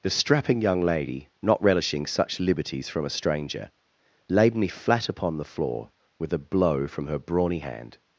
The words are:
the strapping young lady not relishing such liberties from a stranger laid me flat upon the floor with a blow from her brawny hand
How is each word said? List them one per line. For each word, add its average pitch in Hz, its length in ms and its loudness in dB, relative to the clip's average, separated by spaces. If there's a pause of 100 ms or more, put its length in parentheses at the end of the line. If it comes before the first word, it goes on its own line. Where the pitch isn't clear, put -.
the 98 60 0
strapping 135 520 2
young 92 200 2
lady 73 480 -2 (120)
not 107 220 2
relishing 85 420 2
such - 340 -2
liberties 76 500 -2
from 78 160 -4
a 71 40 -6
stranger 73 640 -4 (560)
laid 110 280 4
me 107 120 0
flat 117 400 0
upon 85 300 -4
the 73 80 -6
floor 60 460 -6 (260)
with 80 160 -2
a 82 40 0
blow 76 500 2
from 73 200 -8
her 76 120 -4
brawny 87 400 0
hand 58 420 -12 (180)